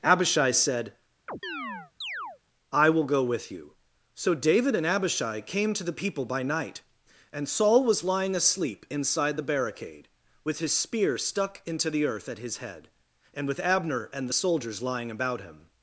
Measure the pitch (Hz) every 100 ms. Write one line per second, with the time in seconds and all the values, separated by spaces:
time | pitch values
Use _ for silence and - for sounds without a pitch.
0 | 151 175 175 160 131 123 147 120 113 _
1 | _ _ - - - - - - 719 _
2 | - - 855 640 _ _ _ 139 156 160
3 | 139 139 123 117 - 90 73 _ _ _
4 | _ - 190 160 151 196 262 214 160 196
5 | 185 - 117 107 - 196 214 208 170 151
6 | 196 151 120 131 127 160 117 - _ _
7 | _ - _ 147 143 - 214 240 254 214
8 | 175 190 190 185 - - 151 101 - 147
9 | 135 160 147 151 135 139 117 - 85 76
10 | - _ _ _ 151 151 160 - - 226
11 | 180 117 - 202 196 - - 160 160 151
12 | 147 107 - 117 120 - 113 82 - _
13 | _ _ _ 143 139 139 170 190 165 127
14 | 107 139 127 - 185 165 120 104 127 123
15 | 117 107 127 120 92 76 80 _